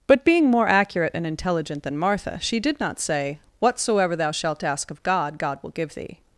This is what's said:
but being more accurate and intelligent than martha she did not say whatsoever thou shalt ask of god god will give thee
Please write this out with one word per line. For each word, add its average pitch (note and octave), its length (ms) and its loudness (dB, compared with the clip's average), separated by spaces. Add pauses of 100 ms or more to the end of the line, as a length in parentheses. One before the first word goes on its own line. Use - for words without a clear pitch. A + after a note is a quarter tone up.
but C4+ 180 6
being E4 240 6
more A#3 180 4
accurate F#3 460 2
and E3+ 120 -2
intelligent D#3 580 -4
than C#3+ 140 -6
martha F3+ 440 -2
she - 180 -2
did D4 200 -2
not F#3 200 -4
say D3 400 -4 (200)
whatsoever G3+ 560 2
thou D#3+ 160 0
shalt D3+ 340 -4
ask C#3+ 280 -4
of D3 120 -14
god D#3 340 -2
god C#3 240 -4
will - 100 -12
give D#3 240 -8
thee - 240 -12 (180)